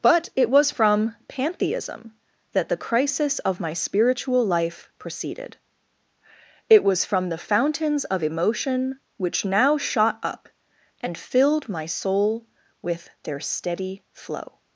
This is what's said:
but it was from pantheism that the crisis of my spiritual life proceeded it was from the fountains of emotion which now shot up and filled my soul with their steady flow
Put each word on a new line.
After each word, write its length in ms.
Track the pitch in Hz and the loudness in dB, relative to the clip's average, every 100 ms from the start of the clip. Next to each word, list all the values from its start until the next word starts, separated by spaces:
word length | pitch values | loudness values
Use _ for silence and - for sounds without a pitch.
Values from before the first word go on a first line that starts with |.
but 280 | 226 330 - | 4 4 0
it 140 | - 233 | 0 4
was 220 | 277 285 | 4 2
from 440 | - 214 208 220 - - | 2 2 4 0 -6 -14
pantheism 840 | - 277 370 170 92 - - 220 _ _ _ _ | -4 -4 -2 -2 -2 -6 -12 -16 _ _ _ _
that 160 | 196 165 | -4 -2
the 140 | 170 | -4
crisis 560 | - 240 277 - 285 - | 0 0 0 -2 -4 -2
of 200 | 196 180 | -4 -4
my 140 | 165 | -6
spiritual 720 | 170 - 196 240 254 - 254 | -6 -2 2 2 2 0 0
life 440 | 214 170 170 - - _ | 2 0 0 -6 -20 _
proceeded 600 | 170 - 151 110 - - _ _ _ _ _ _ _ - - _ _ | -14 -8 -8 -8 -12 -14 _ _ _ _ _ _ _ -20 -20 _ _
it 120 | 214 | 6
was 220 | 196 180 | 8 0
from 240 | - 190 180 | 0 -2 -2
the 80 | 160 | -6
fountains 640 | - 214 285 294 311 294 | 0 2 2 0 -2 -2
of 180 | - 185 | -2 -2
emotion 760 | 156 165 190 226 269 254 262 262 _ _ | -2 0 0 0 -4 -2 -4 -6 _ _
which 280 | 180 - | -4 -2
now 320 | 190 196 269 302 | 0 2 2 2
shot 400 | - 233 220 - | -2 0 0 0
up 260 | - - - _ _ _ _ _ | -6 -8 -16 _ _ _ _ _
and 140 | 175 | -8
filled 540 | 170 - 254 285 302 - | -8 0 2 4 2 -2
my 160 | 175 | -6
soul 640 | 160 - 190 196 208 226 226 _ _ _ | -6 -4 0 2 2 -2 _ _ _ _
with 300 | 175 170 - _ | -4 -4 -6 _
their 140 | - 143 | -8 -6
steady 640 | - - 175 175 185 190 _ | -6 -6 -4 -4 -6 -8 _
flow 460 | - - 156 - _ _ | -20 -8 -8 -8 _ _